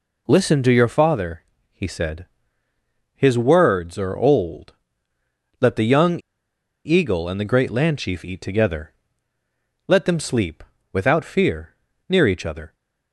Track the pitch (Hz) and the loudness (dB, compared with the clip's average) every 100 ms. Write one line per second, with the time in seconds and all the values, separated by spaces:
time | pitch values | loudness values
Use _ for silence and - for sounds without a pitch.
0 | _ _ - 180 - 147 127 120 117 - | _ _ 2 2 4 2 4 4 4 2
1 | 156 135 85 87 _ _ _ _ 92 - | 2 0 -6 -10 _ _ _ _ -10 -6
2 | 80 80 - _ _ _ _ _ _ _ | -6 -6 -16 _ _ _ _ _ _ _
3 | _ _ 139 120 120 175 156 95 87 107 | _ _ 0 2 2 4 4 0 -6 -8
4 | 95 95 123 139 85 - - _ _ _ | -8 0 2 2 -2 -12 -20 _ _ _
5 | _ _ _ _ _ _ 123 113 110 139 | _ _ _ _ _ _ 0 0 0 2
6 | 175 170 _ _ _ _ _ _ - 175 | 2 -2 _ _ _ _ _ _ 0 0
7 | 143 87 87 95 104 127 131 113 160 147 | 0 -4 -4 -6 0 0 0 -2 -2 -2
8 | - 90 82 92 - 101 107 78 82 _ | -6 -8 -8 -12 -4 0 0 -2 -12 _
9 | _ _ _ _ _ _ _ _ - 185 | _ _ _ _ _ _ _ _ 0 0
10 | - 170 - 123 87 - - _ _ 95 | 0 -4 -2 -2 -2 -6 -20 _ _ -2
11 | 120 160 - - 175 113 - _ _ _ | 0 0 -2 -2 -2 -2 -14 _ _ _
12 | _ 185 127 90 - 78 73 _ _ _ | _ 2 2 0 -6 -12 -16 _ _ _
13 | _ | _